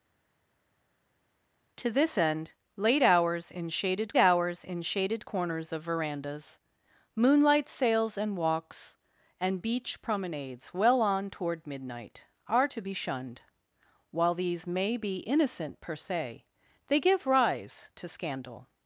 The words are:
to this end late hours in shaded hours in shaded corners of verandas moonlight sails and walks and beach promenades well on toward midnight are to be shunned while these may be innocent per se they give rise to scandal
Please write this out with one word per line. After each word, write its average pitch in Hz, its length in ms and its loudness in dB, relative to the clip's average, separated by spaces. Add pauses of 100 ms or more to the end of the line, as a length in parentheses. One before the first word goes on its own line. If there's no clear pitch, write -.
(1800)
to 240 140 -2
this 285 260 0
end 156 360 0 (240)
late 226 260 2
hours 170 480 4
in 170 180 -8
shaded 190 480 -4
hours 175 460 4
in 175 180 -6
shaded 190 440 -2
corners 165 480 -4
of 160 100 -6
verandas 151 760 -4 (560)
moonlight 294 520 6
sails 226 500 0
and 208 200 -2
walks 160 600 -2 (440)
and 185 220 0
beach 240 400 -4
promenades 156 720 -6
well 240 280 4
on 196 300 0
toward 170 360 -4
midnight 127 580 -10 (220)
are 254 220 2
to 247 160 -8
be 190 100 -8
shunned 131 500 -6 (680)
while 170 240 2
these 175 320 -2
may 190 300 -2
be 202 220 -4
innocent 247 600 -2
per 156 160 -8
se 147 480 -6 (440)
they 294 120 2
give 370 260 2
rise 208 680 0
to - 140 -10
scandal 127 580 -10 (200)